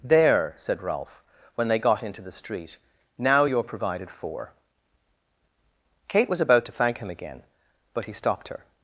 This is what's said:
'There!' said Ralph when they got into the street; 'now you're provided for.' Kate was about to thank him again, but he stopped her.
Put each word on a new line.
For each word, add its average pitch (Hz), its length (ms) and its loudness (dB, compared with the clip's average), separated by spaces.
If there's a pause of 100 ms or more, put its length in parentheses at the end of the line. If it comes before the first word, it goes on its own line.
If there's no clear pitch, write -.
'There!' 127 540 4
said - 240 -6
Ralph 80 400 -6 (340)
when 117 120 -2
they 113 100 2
got 113 240 2
into 101 220 -10
the 92 80 -12
street; 87 480 -12 (400)
'now 135 260 4
you're 127 240 0
provided 95 420 -6
for.' - 440 -10 (1500)
Kate 220 220 2
was 165 100 -2
about 123 240 4
to - 80 -12
thank 120 280 -2
him 101 100 -8
again, 82 340 -12 (500)
but 110 120 -6
he 107 80 -12
stopped - 340 -2
her. - 160 -12 (200)